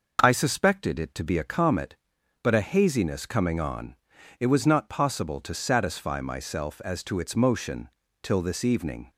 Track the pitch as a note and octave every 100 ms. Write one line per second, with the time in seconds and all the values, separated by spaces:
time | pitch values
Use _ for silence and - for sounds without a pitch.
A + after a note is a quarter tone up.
0 | _ - B2+ B2 D3 - F#3+ G3 F2+ C#2
1 | D#2+ - D#2+ F2 - - E3+ F#2+ C#2 -
2 | _ _ _ _ B2 A2 F#2+ F#3 G3+ C3+
3 | E2+ C#2 - A2 F2 E2 D2 A#1 A#1+ -
4 | _ _ - - B2 C#3 C3 D3+ - -
5 | C#3+ - D#2+ C#2+ - E2+ - B2 F#2 -
6 | D#2 C#2+ C2 C2 - E2 D2+ - G2 F2+
7 | - F#2+ E2 A2+ B2+ A2 - B1 A#1+ _
8 | _ _ - G2 F2 - A#2+ A#2+ D#2 A#1+
9 | B1